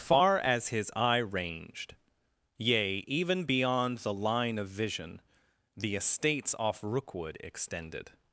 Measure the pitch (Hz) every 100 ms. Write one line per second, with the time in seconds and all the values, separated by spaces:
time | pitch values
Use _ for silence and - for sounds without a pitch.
0 | - 139 185 196 131 123 - 113 101 -
1 | 120 120 107 95 87 82 80 - - -
2 | _ _ _ _ _ - 113 113 101 98
3 | - 147 175 185 151 131 127 127 123 120
4 | 107 98 107 120 117 110 98 95 110 -
5 | 85 - _ _ _ _ _ - 104 98
6 | - - 156 147 - - 110 - 107 123
7 | - 90 80 76 82 - - 87 80 67
8 | 50 _ _